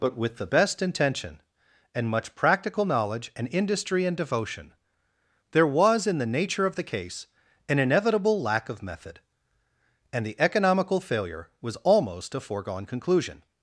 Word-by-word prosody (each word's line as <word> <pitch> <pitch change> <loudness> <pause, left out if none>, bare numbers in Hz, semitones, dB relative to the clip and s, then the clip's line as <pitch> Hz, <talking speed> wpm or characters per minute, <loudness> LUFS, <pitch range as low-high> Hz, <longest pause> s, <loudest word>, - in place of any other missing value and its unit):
But 130 -1 -1
with 115 0 -3
the - - -7
best 195 -1 +3
intention, 135 - -2 0.5
and 120 -2 -3
much 115 0 -3
practical 210 +2 +2
knowledge 115 - -2
and 120 +2 -6
industry 190 0 0
and 180 -1 -1
devotion, 125 - -5 0.8
there 160 +1 +6
was 210 +10 +4
in 185 -7 +1
the 125 - -1
nature 185 - 0
of 190 0 -2
the 180 - -4
case 90 - -8 0.4
an 140 -1 +3
inevitable 210 - +3
lack 110 +3 -1
of 115 -3 -9
method, 90 -4 -13 0.9
and 120 -3 -2
the 110 - -8
economical 185 +2 +3
failure 85 - -5
was 115 -3 -7
almost 205 -3 +2
a 135 - -4
foregone 100 -3 -8
conclusion. 165 - -1
145 Hz, 155 wpm, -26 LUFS, -, 0.9 s, there